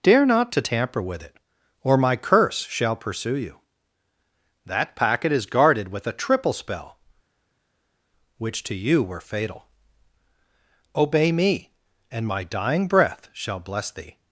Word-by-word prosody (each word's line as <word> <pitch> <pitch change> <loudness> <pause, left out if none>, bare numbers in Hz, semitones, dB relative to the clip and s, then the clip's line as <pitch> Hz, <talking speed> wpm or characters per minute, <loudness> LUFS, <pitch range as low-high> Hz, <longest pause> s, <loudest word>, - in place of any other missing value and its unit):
Dare 265 +9 +8
not 240 -1 +3
to - - +2
tamper 125 +1 -2
with 90 -2 -8
it, - - -19 0.5
or 135 0 +5
my 130 -1 +3
curse - - +3
shall 115 -2 -1
pursue 120 +3 -5
you. 120 - -8 1.0
That - - -3
packet 165 - +1
is 130 -8 0
guarded 120 -5 +4
with 100 0 -9
a - - -2
triple 265 -1 +1
spell, - - -9 1.4
which 115 0 -5
to 105 - -5
you 130 - +2
were 90 -2 -7
fatal. 110 +3 -7 1.3
Obey 155 +2 +3
me, 180 +3 0 0.4
and 115 -1 -5
my 95 -2 -3
dying 130 - -1
breath 190 0 +3
shall 100 -4 -6
bless 100 +4 -6
thee." - - -15
125 Hz, 140 wpm, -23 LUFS, 105-165 Hz, 1.4 s, Dare